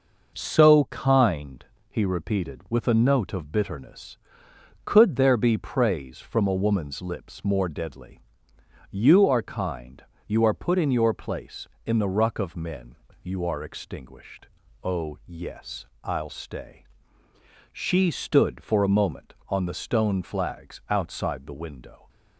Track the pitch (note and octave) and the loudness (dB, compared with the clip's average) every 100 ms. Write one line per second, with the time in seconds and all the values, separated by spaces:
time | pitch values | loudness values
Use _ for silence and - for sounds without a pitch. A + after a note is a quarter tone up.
0 | _ _ _ - - - D#3 D3+ C#3 - | _ _ _ -14 -2 6 8 8 4 -2
1 | C3+ C3+ A#2 D#2 C#2+ C2 - _ _ - | 2 4 4 0 -8 -14 -20 _ _ -2
2 | G2 F2+ - G#2 E2 C2+ - A#2 B2 A2+ | 0 -2 -2 -2 -4 -10 -4 -2 2 2
3 | B2 C#3 F#2+ F#2+ D2+ G#2+ G2+ D2+ B1 - | 4 2 0 -6 -4 -2 -2 -6 -10 -18
4 | - - _ - - - - - - G#3 | -20 -20 _ -20 -20 -20 -20 -18 4 6
5 | A3+ B2+ C3+ A#2+ A#2+ A2 - - A#2 E2 | 6 6 4 4 2 0 -2 0 0 0
6 | C2 - - A2+ G2 F#2+ G#2 G2 D2 - | -6 -18 -4 0 0 2 0 0 -4 -10
7 | F2+ D2+ - - G2 G2 F2+ D#2+ E2 C#2+ | -8 -10 -12 -6 -2 0 0 -4 -8 -8
8 | A#1+ - _ _ _ _ _ - - G2 | -18 -20 _ _ _ _ _ -20 -12 2
9 | A#2 F#3 F#3+ B2 - - F2+ B1+ B1 C#2 | 6 6 6 2 -2 -4 -4 -6 -12 -20
10 | - _ - G#2+ A2+ G2 - F#3 D3 B2 | -20 _ -2 2 2 0 -2 0 2 2
11 | A2+ G#2+ - E2 - - - _ - A2+ | 2 0 -6 -8 -8 -20 -20 _ -2 0
12 | G2+ F#2+ A2+ - F#2 - E2 C#2 A#1+ A#1+ | 2 2 0 0 -4 -4 -6 -8 -12 -20
13 | _ - F2+ F#2+ F2 D2 D2+ - - D2+ | _ -14 -8 -4 -2 -4 -8 -12 -12 -12
14 | C2 C2 - - - _ _ _ F#2 F2+ | -12 -20 -20 -20 -20 _ _ _ -4 -2
15 | D#2+ D2+ - E2+ E2 - - - - _ | -4 -8 -14 -10 -8 -10 -16 -18 -18 _
16 | - E2+ D#2 - - D2+ B1+ - _ _ | -6 -6 -6 -12 -12 -12 -12 -20 _ _
17 | _ _ _ _ _ - _ - - F#3 | _ _ _ _ _ -20 _ -12 -2 0
18 | F#3+ - - C#3+ G2 - - G#2+ G2 G2+ | 0 -2 2 2 2 -2 -2 2 4 2
19 | G2 D#2 _ - - G2 F2 E2 - A#2+ | 2 -2 _ -20 -6 -4 -4 -6 -2 0
20 | G#2+ F#2+ - G2 E2 C2+ C#2 - - G#2 | 0 -2 -4 -4 -4 -6 -18 -20 -4 -4
21 | E2 - F2+ C#2 C#2+ C#2+ D#2+ C2+ A#1 - | -2 -6 -4 -6 -10 -10 -10 -12 -16 -20
22 | - _ _ | -20 _ _